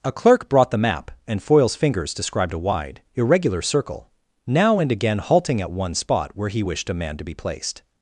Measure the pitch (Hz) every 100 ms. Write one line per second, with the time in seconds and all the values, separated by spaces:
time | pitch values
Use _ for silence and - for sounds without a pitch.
0 | 135 - 226 247 - 135 131 107 113 82
1 | - - - 104 - 151 120 - 151 98
2 | 73 - - - 90 82 90 87 71 -
3 | _ - 117 180 170 90 - 147 - 82
4 | - _ _ _ - 143 214 208 147 107
5 | 113 104 - 170 175 117 85 90 92 78
6 | - 117 73 - 104 110 95 80 - 87
7 | 82 76 78 76 90 78 - - _ _